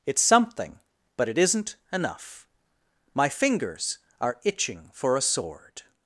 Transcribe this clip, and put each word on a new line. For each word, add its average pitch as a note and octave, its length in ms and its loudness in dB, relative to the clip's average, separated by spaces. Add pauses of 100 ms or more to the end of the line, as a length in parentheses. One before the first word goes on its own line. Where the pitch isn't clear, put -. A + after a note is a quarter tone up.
It's - 160 0
something, A3+ 580 2 (380)
but A#2 120 0
it A2+ 80 -2
isn't G3 380 0 (160)
enough. - 540 -8 (680)
My C#3 160 2
fingers F3 720 -2 (200)
are B2 240 -2
itching A#2 500 -4
for B2+ 220 2
a C3+ 60 0
sword." - 640 -4 (220)